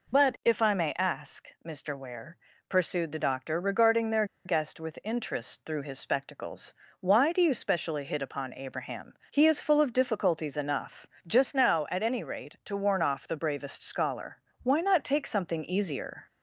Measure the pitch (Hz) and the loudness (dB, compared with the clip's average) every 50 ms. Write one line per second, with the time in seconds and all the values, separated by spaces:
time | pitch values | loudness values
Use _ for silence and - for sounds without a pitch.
0 | _ _ - 277 285 269 - - _ 240 226 - 226 214 202 190 165 151 - - | _ _ 4 4 4 4 2 2 _ 2 2 4 2 2 2 2 0 0 0 0
1 | 185 185 139 147 147 - - - _ - - _ _ 165 156 - - - 143 135 | -2 -2 -2 -4 -8 -10 -12 -12 _ -16 -20 _ _ -8 -8 -6 -6 -6 -8 -6
2 | 135 127 123 117 117 147 175 _ _ _ _ _ _ _ - 185 170 - - 175 | -8 -10 -10 -10 -12 -14 -16 _ _ _ _ _ _ _ 0 2 2 2 0 0
3 | 170 156 143 156 147 139 131 131 _ - 156 175 185 196 196 208 226 226 226 233 | -2 -2 -2 0 0 0 0 -2 _ -4 -4 -2 -2 0 2 4 4 4 4 2
4 | 226 220 220 220 214 202 _ _ _ 180 180 156 151 - - - 160 160 151 - | 0 0 0 0 -2 -2 _ _ _ 0 0 0 0 -2 -8 -8 -8 -8 -8 -8
5 | - 214 233 240 226 - 147 120 117 - - - _ - 156 147 135 135 135 131 | -6 -4 -4 -4 -4 -4 -4 -4 -4 -4 -6 -6 _ -6 -4 -4 -4 -4 -4 -4
6 | - _ 147 139 _ - 143 - - 85 95 - - - - _ - - _ _ | -2 _ -2 -2 _ -8 -12 -10 -8 -8 -6 -4 -4 -6 -6 _ -20 -20 _ _
7 | - 180 196 233 269 320 339 370 349 330 247 - - - 185 160 - - 151 147 | 2 4 4 6 4 4 2 2 2 4 2 0 0 0 -2 0 0 -4 -4 -4
8 | 139 139 156 143 135 - - 143 135 127 - 123 135 131 - 131 - - 123 101 | -4 -4 -4 -4 -4 -4 -4 -6 -6 -6 -8 -10 -10 -8 -8 -8 -8 -6 -8 -8
9 | - - - _ _ _ - 277 302 320 311 - - - 302 294 302 254 233 262 | -10 -12 -20 _ _ _ 2 4 4 4 4 2 2 2 4 4 4 2 2 0
10 | 254 - 320 - - 185 165 - 160 147 135 147 143 147 143 127 127 139 - - | 2 2 0 0 2 0 2 0 -4 -4 -4 -4 -2 0 -2 -2 -4 -8 -16 -20
11 | - _ _ - _ 170 202 247 269 - - 269 254 214 175 160 151 - 180 185 | -20 _ _ -20 _ 2 4 4 4 4 2 2 4 4 4 2 0 -2 -2 -2
12 | 214 233 262 226 160 135 113 104 127 151 - _ _ - 202 202 196 202 196 185 | 0 0 -2 -2 -4 -4 -6 -8 -8 -12 -16 _ _ -6 -4 0 0 0 2 2
13 | 165 147 170 170 - - 165 147 - 156 143 139 - 139 - - - - - - | 2 2 0 -2 -4 -6 -4 -2 0 -2 -2 -2 -2 -4 -2 0 0 -2 0 0
14 | 160 143 131 110 - - - _ _ _ _ _ - 240 277 320 349 392 392 302 | -2 -2 -2 -6 -8 -12 -14 _ _ _ _ _ 0 0 2 2 4 2 2 2
15 | - - 269 302 269 - - 202 180 - 170 160 - - 185 196 202 185 147 110 | 2 0 -2 0 0 0 -2 -2 -2 -2 -4 -4 -2 -2 -2 0 0 0 -2 -4
16 | 95 - - - - _ _ _ | -6 -8 -10 -14 -18 _ _ _